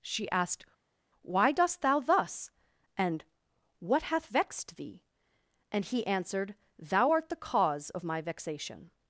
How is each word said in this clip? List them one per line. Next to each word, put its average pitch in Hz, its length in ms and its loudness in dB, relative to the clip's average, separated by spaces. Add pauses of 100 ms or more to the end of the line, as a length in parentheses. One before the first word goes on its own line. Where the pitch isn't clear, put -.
She - 300 -6
asked, - 340 0 (580)
"Why 196 280 4
dost 349 300 2
thou 277 180 4
thus? 254 520 0 (460)
and 170 280 0 (560)
what 226 220 2
hath 320 240 -2
vexed - 500 -2
thee?"; 143 280 -14 (680)
and 202 140 0
he 247 200 -2
answered, 196 480 -2 (240)
"Thou 190 320 2
art 320 220 2
the 330 120 -8
cause 156 460 2
of 180 160 -6
my 160 160 -2
vexation." 156 720 -8 (180)